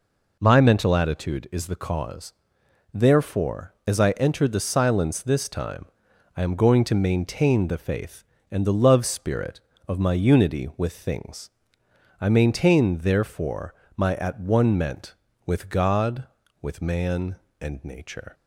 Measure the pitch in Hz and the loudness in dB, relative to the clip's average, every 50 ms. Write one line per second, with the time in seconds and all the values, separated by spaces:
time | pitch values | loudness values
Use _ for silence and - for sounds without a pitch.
0 | _ _ _ _ _ _ _ _ 101 107 117 139 135 120 110 104 - 95 87 87 | _ _ _ _ _ _ _ _ 4 6 6 8 6 6 4 4 2 2 2 2
1 | 85 80 76 - - - 73 67 - - - 87 82 - 90 - - - 87 80 | 2 0 -2 -4 -6 -6 -6 -6 -8 -8 -8 -8 -6 -6 -8 -10 -6 -6 -6 -6
2 | 64 58 - - - - _ _ _ _ _ _ _ _ _ _ _ _ - 101 | -6 -8 -12 -16 -18 -20 _ _ _ _ _ _ _ _ _ _ _ _ -4 2
3 | 117 131 143 151 147 - - 104 82 65 55 50 - - _ _ _ - 101 101 | 4 4 4 4 2 -2 -4 -4 -4 -4 -6 -10 -14 -20 _ _ _ -2 2 2
4 | 104 101 98 - 127 147 151 - 147 127 107 98 - - - 135 123 127 117 101 | 2 2 2 2 -2 -2 0 0 -2 -2 0 -4 -4 -2 -2 0 2 2 2 0
5 | 85 80 76 - - 123 135 139 - - - - 64 55 50 - - _ _ _ | 0 -2 -4 -6 -4 -4 -4 -4 -4 -8 -8 -8 -8 -8 -10 -14 -16 _ _ _
6 | _ _ _ _ _ _ _ - 90 90 90 90 113 117 123 123 117 - 113 98 | _ _ _ _ _ _ _ -4 -4 -4 0 2 4 4 6 4 2 2 0 0
7 | 95 92 92 90 90 - - - 156 143 131 110 95 85 87 82 - - 73 - | 2 0 0 -2 -4 -6 -4 0 0 2 2 2 0 -2 -4 -6 -6 -8 -8 -8
8 | - - - - _ _ _ _ _ _ 98 98 98 101 101 104 120 131 131 123 | -8 -14 -18 -20 _ _ _ _ _ _ -4 -2 0 0 0 4 6 6 6 6
9 | 113 - - - _ - 69 57 50 - - - _ _ _ _ _ - 92 92 | 2 -4 -8 -8 _ -6 -6 -6 -8 -10 -12 -16 _ _ _ _ _ -6 -2 0
10 | 95 92 90 90 95 120 143 131 101 80 76 71 64 76 - - 90 82 - - | 0 0 2 2 4 4 6 6 4 2 0 -6 -8 -10 -6 -6 -6 -6 -6 -8
11 | - - 76 - - - - - - - _ _ _ _ _ _ _ _ _ _ | -8 -8 -8 -8 -10 -16 -18 -18 -20 -20 _ _ _ _ _ _ _ _ _ _
12 | _ _ _ _ 92 101 113 113 117 117 110 - - 180 175 156 123 98 87 82 | _ _ _ _ 0 2 4 4 4 4 2 2 2 4 4 4 4 2 0 0
13 | 82 95 95 101 107 - - - 82 69 57 50 - - _ _ _ _ _ - | 0 0 2 2 0 -4 -6 -8 -6 -6 -6 -8 -10 -14 _ _ _ _ _ -2
14 | 98 92 92 - - 92 - - 90 92 110 117 120 117 104 90 82 71 - - | 0 0 0 -2 -4 -6 -6 -6 -2 0 2 2 4 2 2 0 -2 -4 -6 -10
15 | - - _ _ _ _ _ _ _ - 90 85 - 95 - 95 90 95 98 104 | -16 -20 _ _ _ _ _ _ _ -6 -6 -6 -6 -4 -2 0 0 2 0 0
16 | 110 117 120 127 127 _ _ _ _ _ _ _ - 73 - - 85 82 85 87 | -2 -2 -6 -8 -14 _ _ _ _ _ _ _ -10 -10 -8 -6 -6 -4 -2 -2
17 | 90 90 87 90 92 92 92 _ _ _ _ _ 73 73 71 67 - 71 64 65 | -2 -2 -2 -4 -4 -6 -8 _ _ _ _ _ -10 -10 -10 -10 -12 -14 -16 -16
18 | - - - - - - - _ _ | -18 -16 -16 -16 -16 -18 -20 _ _